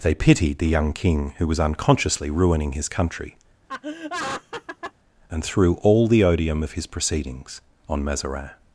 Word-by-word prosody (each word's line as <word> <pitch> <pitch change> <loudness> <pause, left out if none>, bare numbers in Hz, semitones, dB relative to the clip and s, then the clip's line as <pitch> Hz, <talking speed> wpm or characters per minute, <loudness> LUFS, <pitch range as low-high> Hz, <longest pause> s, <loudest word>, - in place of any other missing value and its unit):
They - - +1
pitied 85 - +4
the 85 - -1
young 75 -2 +1
king, 75 -5 -1
who 85 - -1
was 80 +1 -2
unconsciously 75 -2 +1
ruining 80 -3 +1
his 75 +2 -5
country, 85 -3 -5 1.9
and 80 0 -6
threw 90 -4 +2
all 110 +2 +5
the 110 -3 +6
odium 80 -3 +1
of 75 0 -6
his - - -7
proceedings 70 -4 -5 0.3
on 70 -2 -3
Mazarin. 70 -1 -6
80 Hz, 145 wpm, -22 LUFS, 75-85 Hz, 1.9 s, the